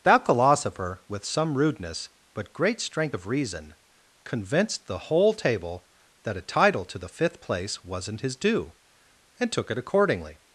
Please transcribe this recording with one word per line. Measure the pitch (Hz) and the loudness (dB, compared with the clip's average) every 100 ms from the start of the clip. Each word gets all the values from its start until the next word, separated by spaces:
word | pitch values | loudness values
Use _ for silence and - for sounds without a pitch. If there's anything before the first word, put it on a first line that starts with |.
That | 180 208 | 6 6
philosopher, | - 123 131 143 - - 90 95 - | 6 4 6 4 2 -4 -6 -6 -8
with | 101 | -8
some | - - 160 135 | -4 -2 0 2
rudeness, | 151 113 85 82 - _ _ | 2 0 -8 -10 -12 _ _
but | - 98 | -10 -8
great | - 180 240 | -2 -2 0
strength | - - 156 | -6 -4 -4
of | 104 90 | -4 -4
reason, | 135 123 87 78 - _ _ _ _ | -2 -2 -6 -12 -20 _ _ _ _
convinced | - 117 95 151 220 - - | -6 -6 0 0 0 -4 -8
the | 92 | -8
whole | - 160 208 | 0 4 4
table | 214 143 107 85 90 _ _ _ _ | 2 -2 -2 -4 -10 _ _ _ _
that | - 92 | -8 -8
a | |
title | - 151 202 123 92 | -4 4 4 2 -8
to | 95 | -12
the | 90 | -12
fifth | - 120 - | -2 -2 -2
place | - 92 95 - | -6 -4 -4 -10
wasn't | 87 92 95 110 | -8 -8 -6 -6
his | 135 127 | -6 -2
due, | 202 220 78 - _ _ _ _ _ _ | 0 0 -4 -14 _ _ _ _ _ _
and | 240 | -2
took | - 101 | -2 -2
it | 120 | -6
accordingly. | - 196 196 120 78 80 _ | 0 2 2 0 -4 -16 _